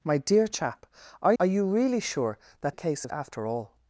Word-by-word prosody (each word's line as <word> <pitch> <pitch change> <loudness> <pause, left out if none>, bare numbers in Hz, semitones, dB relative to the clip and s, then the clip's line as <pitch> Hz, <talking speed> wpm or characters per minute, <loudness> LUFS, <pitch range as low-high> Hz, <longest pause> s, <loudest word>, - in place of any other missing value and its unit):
My 150 -2 +2
dear 205 +10 +4
chap, - - -4 0.4
are 200 - +6
are 180 - +5
you 195 +2 +2
really 235 +4 +2
sure, 110 - -2 0.2
that 145 0 -3
a - - -14
case 155 -4 -3
of - - -9
after 130 -7 -7
all?" 115 -2 -5
155 Hz, 215 wpm, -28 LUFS, 130-205 Hz, 0.4 s, are